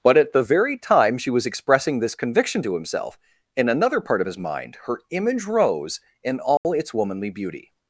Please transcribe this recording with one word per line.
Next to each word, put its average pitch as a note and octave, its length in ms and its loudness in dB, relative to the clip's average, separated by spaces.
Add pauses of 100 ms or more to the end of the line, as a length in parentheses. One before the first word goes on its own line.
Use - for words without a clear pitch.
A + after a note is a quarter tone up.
But B2+ 140 6
at D3 160 4
the C3 100 4
very G3+ 360 2
time B2 400 4
she C3 120 -6
was A#2+ 160 0
expressing C3+ 540 0
this A2+ 160 -2
conviction D#3+ 480 -2
to G2+ 120 -4
himself, - 440 -6 (380)
in B2 140 2
another G#3+ 300 0
part G2+ 220 0
of F#2 60 0
his F#2+ 120 -8
mind C#2+ 480 -8
her A#2+ 140 -6 (120)
image G#3+ 340 -4
rose B2 540 0 (240)
in C3 160 -4
all D3 340 0
its D3+ 200 -4
womanly G2+ 360 -2
beauty. F2+ 420 -10 (180)